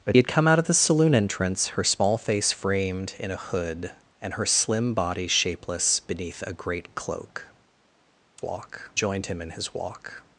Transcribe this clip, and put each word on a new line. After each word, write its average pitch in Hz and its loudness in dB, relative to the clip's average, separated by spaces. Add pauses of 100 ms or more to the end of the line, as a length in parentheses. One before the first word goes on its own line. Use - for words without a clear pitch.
But 123 6
had 123 8
come 156 4
out 160 6
of 165 0
the 175 0
saloon 160 6
entrance, 98 2
her - -2
small 104 2
face 104 0
framed 95 -2
in 95 -6
a 92 -4
hood 87 -4 (300)
and 98 -8
her 104 -2
slim 113 0
body 90 -2
shapeless - 0
beneath 87 -8
a 95 -8
great 87 -6
cloak, - -8 (960)
walk - -10
joined 98 0
him 87 -6
in 82 -8
his - -10
walk. - -10 (160)